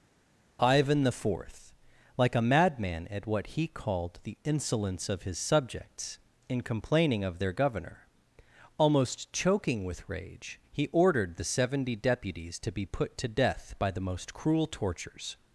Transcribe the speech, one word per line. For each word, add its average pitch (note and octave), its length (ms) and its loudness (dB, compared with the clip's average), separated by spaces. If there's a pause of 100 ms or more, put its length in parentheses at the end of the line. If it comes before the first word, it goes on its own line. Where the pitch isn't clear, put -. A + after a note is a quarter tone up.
(640)
Ivan C#3 420 4
the B2 80 4
Fourth. - 640 -6 (400)
like B2 160 4
a A#2 80 4
madman A#2+ 680 2
at G2+ 160 -6
what G#2+ 200 0
he D#3+ 200 -2
called F2+ 580 -4
the G#2+ 200 -10
insolence A2 640 -2
of G2 140 -2
his F#2 160 -6
subjects, - 800 -2 (320)
in B2 100 0
complaining A#2 640 2
of F2 140 -4
their F#2+ 140 0
governor. A2 480 -4 (760)
Almost D3+ 560 2
choking D#3+ 540 0
with F2 200 -8
rage, F2 540 -10 (100)
he C#3+ 220 -2
ordered C#3 460 4
the E2+ 60 -4
seventy B2+ 520 0
deputies F2 600 -2
to - 120 -4
be G2+ 140 -4
put - 320 -4
to A#2+ 120 -4
death A2 500 0
by G2 120 2
the F#2 120 -6
most F#2 320 -6
cruel D#3+ 320 0
tortures. - 720 -6 (180)